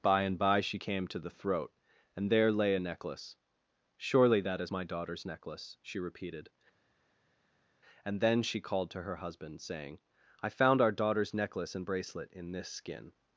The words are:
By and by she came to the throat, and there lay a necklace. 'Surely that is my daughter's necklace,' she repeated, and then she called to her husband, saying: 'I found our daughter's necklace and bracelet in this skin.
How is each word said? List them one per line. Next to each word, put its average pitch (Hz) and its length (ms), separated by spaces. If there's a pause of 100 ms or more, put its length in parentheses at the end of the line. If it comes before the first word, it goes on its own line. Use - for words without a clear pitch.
By 98 220
and 95 140
by 101 240
she 101 180
came 95 300
to 92 120
the 82 100
throat, 87 420 (440)
and 101 160
there 110 200
lay 104 220
a 95 60
necklace. 85 580 (600)
'Surely 123 460
that 92 180
is 90 120
my 92 140
daughter's 85 420
necklace,' 80 560
she - 180
repeated, 85 500 (1500)
and 101 160
then 113 220
she 110 180
called 92 300
to 90 140
her 92 120
husband, 80 460
saying: 76 380 (420)
'I 107 80
found 131 320
our 110 100
daughter's 107 420
necklace 101 400
and 92 120
bracelet 90 460
in 87 200
this 90 160
skin. 73 440 (240)